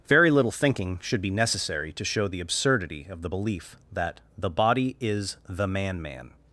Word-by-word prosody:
Very 155 Hz, +4 st, +9 dB
little 135 Hz, -6 st, +5 dB
thinking 100 Hz, -11 st, 0 dB
should -, -, -1 dB
be 100 Hz, -, -2 dB
necessary 100 Hz, -7 st, 0 dB
to -, -, -7 dB
show 105 Hz, -2 st, +1 dB
the 95 Hz, -1 st, -7 dB
absurdity 85 Hz, -, +1 dB
of 80 Hz, -, -12 dB
the 90 Hz, -, -6 dB
belief 95 Hz, -1 st, -5 dB
that -, -, -4 dB, 0.2 s
the 100 Hz, -, -3 dB
body 120 Hz, +8 st, +2 dB
is 105 Hz, -5 st, -3 dB
the 100 Hz, +1 st, -2 dB
man 95 Hz, -2 st, -3 dB
man. 65 Hz, -5 st, -12 dB
100 Hz, 185 wpm, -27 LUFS, 90-115 Hz, 0.2 s, Very